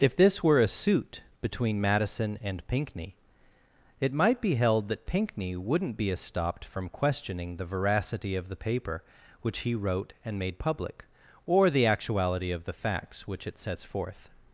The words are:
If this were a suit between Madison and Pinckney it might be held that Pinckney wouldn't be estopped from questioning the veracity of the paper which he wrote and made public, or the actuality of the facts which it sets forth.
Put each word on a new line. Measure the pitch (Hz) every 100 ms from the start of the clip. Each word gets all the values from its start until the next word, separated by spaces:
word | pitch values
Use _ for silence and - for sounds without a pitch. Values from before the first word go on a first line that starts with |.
If | 135 -
this | 196 -
were | 165 147
a | 110
suit | - - 190 - - - _
between | 110 - 117 104
Madison | 101 104 90 - 107 104
and | 101 92 -
Pinckney | 123 147 - 82 - _ _ _ _ _ _ _ _
it | 135
might | 143 190 247
be | 214
held | 127 120 110 104
that | 110 -
Pinckney | 185 214 - 92
wouldn't | 90 98 170 180 110
be | 101
estopped | 90 - - 85 -
from | - 95 92
questioning | - 143 135 - 87 87
the | 87
veracity | 87 92 98 104 - 107 101
of | 95 90
the |
paper | 95 110 123 - 80 _ - - _
which | 117 -
he | 120
wrote | 117 98 92 - -
and | 113 101
made | 92 90
public, | 160 151 90 - - _ - - -
or | 185 190
the | 139 113
actuality | 104 - 104 92 90 90
of | 85
the | 85
facts | - 110 95 - - -
which | 95 -
it | -
sets | - 90
forth. | - 98 90 - - - -